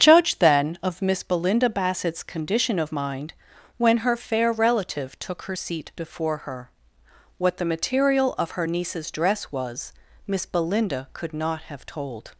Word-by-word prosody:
Judge, 330 +2 +9
then, 155 0 +5
of 185 +1 -3
Miss 190 -1 +1
Belinda 190 +8 +2
Bassett's 185 -5 -2
condition 195 +5 0
of 155 -1 -2
mind 140 0 -5 0.4
when 230 0 +5
her 240 +1 +2
fair 230 -1 +1
relative 220 - 0
took 180 - -7
her 190 -1 -5
seat 170 -3 -6
before 160 -1 -3
her. 125 -3 -9 0.7
What 180 0 +2
the 180 - -2
material 265 +10 +2
of 165 - -1
her 170 -2 -2
niece's 170 -1 -3
dress 180 0 0
was, 125 -2 -5 0.3
Miss 195 -2 -1
Belinda 175 - -1
could 165 -1 -7
not 160 +1 -3
have 145 -3 -11
told. 135 -7 -9
175 Hz, 155 wpm, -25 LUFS, 155-215 Hz, 0.7 s, Judge